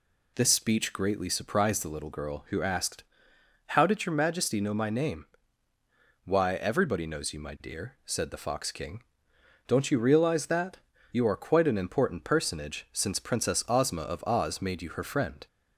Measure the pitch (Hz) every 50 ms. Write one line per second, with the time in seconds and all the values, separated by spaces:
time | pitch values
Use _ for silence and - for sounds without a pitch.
0 | _ _ _ _ _ _ _ - 123 - - - - 117 110 110 - - - -
1 | 95 101 104 - 92 90 - - - - - 104 101 110 101 - - 82 78 76
2 | 76 76 73 73 73 73 71 73 - - 101 90 78 95 92 90 - - - -
3 | - _ _ _ _ _ _ _ _ _ _ _ _ - - 147 151 180 214 -
4 | - 190 160 143 151 170 165 180 - - - 104 101 104 104 107 110 107 107 120
5 | 90 - 82 85 - _ _ _ _ _ _ _ _ _ _ _ _ _ _ _
6 | _ _ _ _ _ - 92 95 92 92 92 - - 101 120 175 196 143 104 85
7 | 82 78 78 73 73 - - 76 76 73 73 - - - - 80 - 127 - _
8 | _ - - - 82 - - - - - 73 - - - - - 69 - - 113
9 | _ _ _ _ _ _ _ _ _ _ _ _ _ - 120 131 139 - 156 117
10 | 110 127 147 156 165 165 165 156 139 - 165 170 180 190 - - _ _ _ _
11 | _ _ - 123 123 107 95 - - - 156 165 165 151 113 101 92 92 - -
12 | 127 - 87 82 - - 147 160 - - 90 76 73 73 - - - _ _ -
13 | - 104 90 - _ - 123 110 - 101 90 - - - 117 131 135 - - 82
14 | 76 - 85 - - - 117 113 82 78 - - 98 92 92 80 87 80 - -
15 | 87 - - 143 120 80 71 - - _ _ _ _ _ _